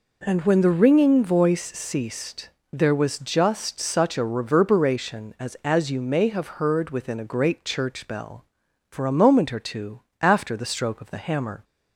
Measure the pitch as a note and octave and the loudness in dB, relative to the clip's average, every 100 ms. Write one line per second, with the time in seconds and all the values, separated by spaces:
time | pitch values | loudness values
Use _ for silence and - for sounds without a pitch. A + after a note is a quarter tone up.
0 | _ _ - F#3 F#3+ F#3+ F3+ E3 A#3+ D4+ | _ _ -4 0 4 4 4 6 6 8
1 | C#4+ C4+ F#3+ F3 F3 F3 - - - D3+ | 6 4 4 4 4 2 -6 -14 -6 -6
2 | A2+ - - - - _ _ C#3 D3+ C#3+ | -6 -10 -14 -16 -20 _ _ 0 0 2
3 | D3 - C3 D#3+ F#3+ G#3+ - - - - | 0 -4 -4 0 0 0 -10 -8 -4 -2
4 | E3+ - A2+ A#2+ A2+ D#3 - G3+ C#3+ B2+ | -2 -2 -4 -4 0 2 4 4 2 0
5 | - A2+ G#2+ - B2+ - D3 E3 C#3+ C3 | -6 -12 -14 -10 -12 -8 0 0 0 -4
6 | B2 D3 A3 G3+ D#3 - D3+ D#3+ D#3+ C3 | -2 0 0 -2 -10 -4 -2 -2 -2 -6
7 | A#2+ A2+ A2 B2 D3 - - - B2+ - | -6 -8 -6 -2 -2 -2 -8 -6 -6 -8
8 | - G#2+ A2 A#2+ _ _ _ _ _ - | -12 -12 -12 -18 _ _ _ _ _ -6
9 | C3+ C#3 A#3 C#4+ C#3 A2+ - A2+ G#2 B2 | -2 4 6 6 2 -6 -10 -10 -10 -14
10 | _ _ E3+ G3+ - A2 A#2+ - A#2 A2 | _ _ 2 2 0 -8 -6 -4 -4 -6
11 | - G2+ - D3+ A#2 G2+ _ _ _ | -12 -12 -6 -4 -4 -10 _ _ _